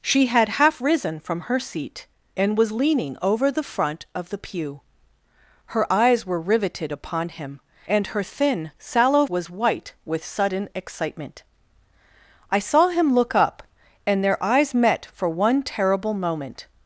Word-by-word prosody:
She 270 Hz, 0 st, +4 dB
had 235 Hz, -3 st, +4 dB
half 295 Hz, +4 st, +4 dB
risen 275 Hz, -, 0 dB
from 170 Hz, +2 st, -5 dB
her 255 Hz, +1 st, -1 dB
seat, -, -, -8 dB, 0.3 s
and 205 Hz, +3 st, +1 dB
was 225 Hz, -1 st, +3 dB
leaning 255 Hz, -, 0 dB
over 225 Hz, +9 st, +2 dB
the 310 Hz, +3 st, -2 dB
front 150 Hz, -, -3 dB
of 180 Hz, 0 st, -6 dB
the 200 Hz, -, -5 dB
pew. 150 Hz, -8 st, -8 dB, 0.9 s
Her 220 Hz, -5 st, -1 dB
eyes 235 Hz, +2 st, +4 dB
were 180 Hz, -2 st, -2 dB
riveted 185 Hz, -4 st, -1 dB
upon 165 Hz, +3 st, -5 dB
him, 140 Hz, -5 st, -11 dB, 0.3 s
and 205 Hz, 0 st, +1 dB
her 205 Hz, -2 st, -3 dB
thin, 185 Hz, -, -2 dB
sallow 265 Hz, +5 st, +3 dB
was 180 Hz, -4 st, -4 dB
white 220 Hz, +5 st, -2 dB
with 160 Hz, 0 st, -4 dB
sudden 200 Hz, -1 st, -2 dB
excitement. 185 Hz, 0 st, -8 dB, 1.1 s
I 200 Hz, -, +3 dB
saw 300 Hz, -, +4 dB
him 340 Hz, -6 st, +2 dB
look 245 Hz, -1 st, +2 dB
up, -, -, +3 dB, 0.4 s
and 200 Hz, -1 st, +2 dB
their 195 Hz, 0 st, +1 dB
eyes 270 Hz, +6 st, +3 dB
met 235 Hz, -3 st, +3 dB
for 180 Hz, -, -2 dB
one 215 Hz, +11 st, +2 dB
terrible 195 Hz, -2 st, 0 dB
moment. 165 Hz, -, -5 dB
205 Hz, 155 wpm, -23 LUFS, 175-250 Hz, 1.1 s, She